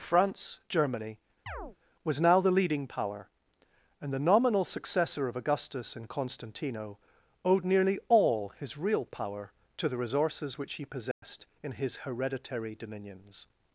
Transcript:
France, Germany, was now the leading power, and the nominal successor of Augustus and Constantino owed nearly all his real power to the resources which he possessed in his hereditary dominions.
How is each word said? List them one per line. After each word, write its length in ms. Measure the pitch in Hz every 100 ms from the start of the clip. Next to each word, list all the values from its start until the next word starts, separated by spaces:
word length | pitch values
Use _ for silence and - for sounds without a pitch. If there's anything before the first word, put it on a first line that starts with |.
France, 580 | - 175 196 - - - _
Germany, 500 | 170 143 117 110 110 _ _ - 508 311 - _ _
was 180 | 165 139
now 180 | 170 185
the 120 | 185
leading 360 | 180 180 147 135
power, 420 | - 104 101 - _ _ _ _ _ _ _
and 120 | 143
the 80 | 135
nominal 440 | 151 214 254 208
successor 640 | 175 156 - 185 165 - 131
of 80 | 120
Augustus 600 | 151 147 - 131 117 120
and 120 | 113
Constantino 880 | - 127 - 113 - 143 113 107 101 _ _ _ _
owed 200 | 185 190
nearly 340 | 180 190 190 202 _
all 440 | 226 165 110 101 -
his 180 | 135 147
real 260 | 185 196
power 460 | 120 - 104 101 101 _ _ -
to 100 | 151
the 80 | 123
resources 600 | 120 139 156 - 143 -
which 160 | 139
he 100 | -
possessed 640 | 143 131 110 - - - - _
in 100 | 147
his 240 | 110 135 -
hereditary 760 | 143 120 131 135 - 123 113
dominions. 720 | 110 107 107 101 92 101 - - _ _